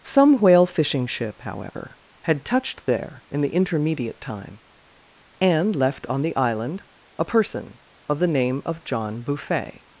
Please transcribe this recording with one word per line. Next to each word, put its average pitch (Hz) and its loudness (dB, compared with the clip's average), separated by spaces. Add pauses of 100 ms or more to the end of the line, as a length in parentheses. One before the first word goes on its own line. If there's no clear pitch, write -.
Some 277 6
whale 180 8
fishing 143 0
ship, - -6
however, - -10 (260)
had 151 -2
touched - -2
there - -2
in 147 -2
the 143 0
intermediate 156 0
time, 104 -10 (800)
and 185 2
left 135 0
on 135 -2
the 160 -4
island 120 -2 (340)
a - -2
person - -2 (300)
of 147 -2
the 175 2
name 135 0
of 160 -6
John 110 -4
Buffet. 143 -6 (160)